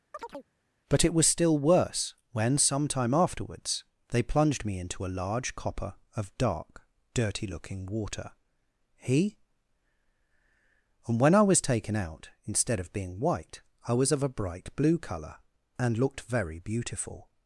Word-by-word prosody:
But 140 +3 +5
it 165 0 +3
was 160 -3 +7
still 165 -3 +5
worse, 165 +4 +3 0.2
when, 115 +6 +1
some 140 +1 +5
time 130 -2 0
afterwards, 175 +1 0 0.3
they 120 - +2
plunged 150 -5 +1
me 95 -3 -5
into 90 +2 -8
a - - -5
large 95 +7 -4
copper - - -8 0.2
of 100 -3 -8
dark - - -3 0.3
dirty 110 -2 -2
looking 95 +2 -11
water; 105 0 -7 0.6
he 160 +12 0 1.7
and 115 0 0
when 150 +6 +7
I 215 - +9
was 190 -5 +7
taken 110 -5 -1
out, 80 -8 -7
instead - - +1
of 90 - -11
being 95 -3 -8
white, - - -3 0.2
I 120 - 0
was 130 +2 +4
of 150 -3 +1
a 140 - +2
bright 95 -8 -9
blue 155 +4 +3
colour, 80 - -11 0.4
and 120 -3 0
looked 135 +3 -1
very 105 -10 -4
beautiful. 115 +6 -7
120 Hz, 150 wpm, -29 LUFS, 95-145 Hz, 1.7 s, I